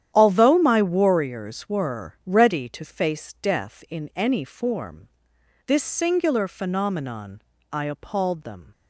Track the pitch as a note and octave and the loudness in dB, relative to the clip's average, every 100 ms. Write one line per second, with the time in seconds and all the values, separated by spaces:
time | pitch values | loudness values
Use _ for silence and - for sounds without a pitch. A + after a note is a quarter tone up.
0 | _ G#3 G#3+ F#3 A#3 F4 D4+ A3+ G3 F3+ | _ 4 6 6 6 6 4 4 2 2
1 | G3 F3 C#3 A#2+ G#2 A#2 - G#3 D#3+ A#2 | 2 2 0 -6 -10 -12 -6 -4 -4 -6
2 | F2 _ - G3+ A#3 E3+ B2 - D#3 - | -10 _ 0 4 4 2 -8 -12 -16 -4
3 | E3 D#3 - - G3+ D#3+ G2 - - E3 | -4 -4 -12 -6 -4 -4 -6 -14 -12 -10
4 | D3+ - A3+ A#3+ C3 - A#3+ G#3 G2 D2+ | -8 -4 -2 -2 -6 -6 -6 -4 -8 -14
5 | G2+ _ _ _ _ _ - C#4+ - - | -20 _ _ _ _ _ -2 -2 -2 -4
6 | E4+ F4+ E4 A#3+ F#3+ - F#3 F#3+ G3+ F3+ | -2 0 0 -2 -4 -6 -4 -2 -2 -4
7 | C3+ A2+ G2+ G2 _ _ _ D3 D3 D3 | -6 -8 -12 -16 _ _ _ -6 -6 -8
8 | - G3+ F#3 E3+ B2 F#2+ D#2+ _ | -6 -4 -2 -4 -10 -14 -18 _